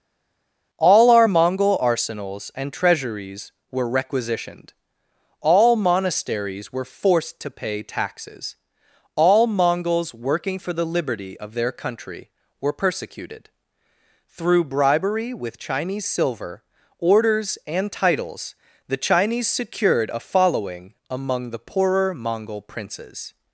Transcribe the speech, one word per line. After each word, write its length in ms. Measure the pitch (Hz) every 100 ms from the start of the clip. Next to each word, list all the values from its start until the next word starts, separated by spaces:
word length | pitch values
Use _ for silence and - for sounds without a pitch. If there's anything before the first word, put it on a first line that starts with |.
| _ _ _ _ _ _ _ _
All 340 | 165 208 240
our 180 | 233 220
Mongol 500 | 175 170 190 202 202
arsenals 680 | 123 117 - 107 98 101 -
and 180 | - 139
treasuries 760 | - 180 160 131 107 98 98 - _ _
were 180 | 127 120
requisitioned. 840 | 127 - 131 117 113 - 92 - _ _ _ _ _ _ _
All 340 | 151 185 233
monasteries 960 | 233 190 180 190 - - 107 101 98 104
were 120 | 131
forced 540 | 127 - 196 170 - -
to 100 | 143
pay 320 | - 117 107
taxes; 720 | 107 - 104 - - 76 - - _ _ _ _ _ -
all 300 | 165 208 233
Mongols 680 | 202 175 175 170 170 165
working 440 | 113 123 165 190 185
for 140 | -
the 120 | 165
liberty 520 | 165 170 143 107 95 -
of 140 | 107
their 180 | 117 120
country 580 | - 139 117 - 87 92 _ _ _
were 100 | 143
persecuted; 760 | - 190 - 110 - 90 76 _ _ _ _ _ _ _ _ _
through 340 | - 165 175
bribery 680 | 151 135 139 151 190 220 233
with 260 | 226 120 -
Chinese 480 | - 139 175 202 -
silver, 560 | - 147 110 92 90 _ _ _ _
orders 580 | 170 208 226 214 202 - -
and 260 | 175 202
titles 640 | - 185 139 87 - - _ _ _ -
the 100 | 131
Chinese 500 | - 175 214 233 233
secured 640 | - 233 - 196 131 110
a 80 | 117
following 720 | - 185 185 127 98 90 92 _ _
among 400 | 131 135 127 123
the 100 | 110
poorer 540 | - 190 190 190 190
Mongol 480 | 165 117 113 107 104
Princes. 720 | - - 101 - 69 - - _ _